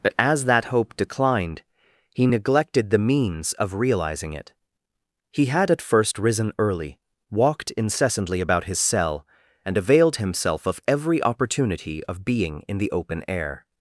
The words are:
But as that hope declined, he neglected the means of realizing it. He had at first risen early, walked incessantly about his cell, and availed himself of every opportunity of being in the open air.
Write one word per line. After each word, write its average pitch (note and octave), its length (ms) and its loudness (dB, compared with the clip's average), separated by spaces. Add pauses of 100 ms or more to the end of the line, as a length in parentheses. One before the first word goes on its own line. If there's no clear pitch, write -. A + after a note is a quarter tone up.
But - 160 0
as C3+ 280 2
that A#2+ 200 4
hope A#2+ 300 0
declined, G2+ 680 -2 (500)
he B2+ 140 2
neglected B2 640 2
the G#2+ 80 4
means G#2+ 560 0
of G2 220 -4
realizing E2 580 -2
it. - 200 -14 (800)
He C#3+ 140 2
had F3 240 0
at E3 120 2
first - 360 2
risen G#2+ 400 0
early, E2+ 400 -2 (320)
walked B2+ 420 0
incessantly G#2 680 -2
about F2 220 2
his F#2 160 -4
cell, D#2+ 460 0 (400)
and F#2+ 120 -2
availed C#3+ 400 4
himself F2+ 500 -2
of F#2+ 200 -2
every D3+ 360 0
opportunity A2 840 -2
of F#2 200 -10
being E2+ 440 -2
in G2+ 100 -4
the G2+ 140 -2
open E2 340 -4
air. D#2 400 -6 (140)